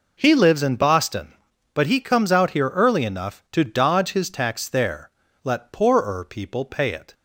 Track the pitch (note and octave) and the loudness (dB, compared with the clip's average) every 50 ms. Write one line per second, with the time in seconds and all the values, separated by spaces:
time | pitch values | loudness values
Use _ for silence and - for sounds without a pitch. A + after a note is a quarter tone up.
0 | _ _ _ _ - D4 D#4+ C4+ F#3+ E3 D#3+ D3 C#3+ C#3 B2+ A2+ C#3 D3 D#3 D#3+ | _ _ _ _ 4 4 6 6 6 4 4 2 0 -2 0 2 2 2 2 2
1 | - - - G2 D2+ D2+ _ _ _ _ _ _ _ _ _ - D3 D3 B3 C4 | 0 -2 -8 -10 -10 -12 _ _ _ _ _ _ _ _ _ -2 0 0 0 -2
2 | - - B3 A#3 A3 F3 - F#3 F#3 E3+ - D3+ C3+ C3 - F3+ G#3+ B3+ A#3 E3+ | 0 0 0 0 2 2 2 2 2 0 0 -2 -2 -2 0 2 2 2 2 0
3 | A#2+ G#2+ F#2+ F#2 F#2 G2+ - - _ _ - E3+ D3+ A2 - B2 B2+ D3 E3+ F#3+ | -2 -2 -4 -6 -8 -8 -10 -12 _ _ -2 -2 -2 0 0 0 2 2 2 0
4 | F#3+ - - G3 F3+ - - - B2 A#2 A2+ - - - - C3 A#2+ F#2+ D2+ D2 | -2 -2 -4 -4 -6 -4 -6 -4 -4 -4 -4 -8 -10 -4 -2 -2 -2 -2 -4 -8
5 | - _ _ _ _ _ _ _ _ C3+ B2 A2+ - _ - - G#3 A#3+ C4 A#3+ | -16 _ _ _ _ _ _ _ _ -4 -4 -4 -6 _ -4 0 2 2 2 2
6 | - G#2 F#2+ F#2 F2 _ - - G2 - - B2 C3 - - - C#3+ A#2+ E2+ D#2 | 0 -2 -6 -8 -10 _ -10 -12 -10 -6 -6 -8 -8 -6 -4 -4 -4 -2 -4 -8
7 | - - - _ | -12 -18 -20 _